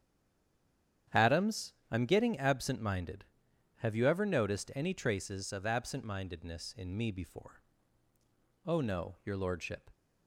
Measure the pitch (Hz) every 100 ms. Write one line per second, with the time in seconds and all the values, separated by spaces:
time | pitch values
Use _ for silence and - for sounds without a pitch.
0 | _ _ _ _ _ _ _ _ _ _
1 | _ 104 113 151 208 - - _ _ 113
2 | 120 196 240 170 135 131 - 127 107 92
3 | 87 - - _ _ _ _ _ 113 110
4 | 123 175 208 151 101 202 - 139 170 180
5 | 135 98 - 98 98 101 104 120 - 139
6 | 113 98 92 85 85 82 - - 90 98
7 | 117 92 85 - - - _ _ _ _
8 | _ _ _ _ _ _ 165 165 120 92
9 | 92 - - 98 92 87 - 87 - _
10 | _ _